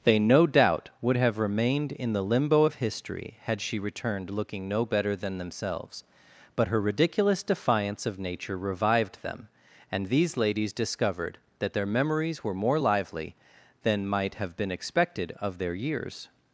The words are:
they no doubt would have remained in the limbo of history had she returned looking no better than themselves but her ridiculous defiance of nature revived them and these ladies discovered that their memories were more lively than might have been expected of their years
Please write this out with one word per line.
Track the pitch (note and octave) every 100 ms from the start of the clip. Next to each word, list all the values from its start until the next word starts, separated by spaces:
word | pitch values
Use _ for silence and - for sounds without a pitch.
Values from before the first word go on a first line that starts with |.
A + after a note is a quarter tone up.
they | - G#2+
no | G#2+ C#3 E3+
doubt | C#3 A2 D#2+ - _
would | A#2+ B2
have | B2 G#2
remained | G#2 G#2 A#2+ C#3+ D3
in | C#3+ B2
the | G#2
limbo | G2 A#2+ D3 D3+
of | D#3
history | - A2+ - - F#2 - -
had | - G#2+
she | - G#2+
returned | G2+ - A#2+ G2 F#2
looking | G2+ G#2 G2+ F#2+
no | G#2
better | A#2 G#2 G2+ G2
than | G2 F#2+
themselves | F2+ - G2+ E2 - - _ _ - - -
but | - G2+
her | A2
ridiculous | G2+ G2+ E3 - G3+ F#3+
defiance | - F#3 - A2 G2+ G#2 A#2
of | F#2+
nature | F#2+ F2+ - F#2
revived | G2 F#2 G#2+ A#2 G#2 -
them | F2 E2+ G#2+ _ _ - -
and | G2 F#2+
these | C3+ E3+ C3
ladies | G#2+ G#2 G#2+
discovered | - A2 - G#2+ F2 E2+ - _ _
that | G2+
their | G#2+ G2+
memories | A2+ D3+ D#3 D#3+ D#3
were | A2+
more | F#2+ A2 D#3
lively | B2+ G#2 F2+ E2 D#2+ - _ - _ _
than | A2+ G#2 G2
might | G2+ G2
have | - F#2+ E2+
been | G2+
expected | F2+ - - F3 - E2+ -
of | G#2 F2+
their | F2+
years | F2+ C3+ D3 - - - _ _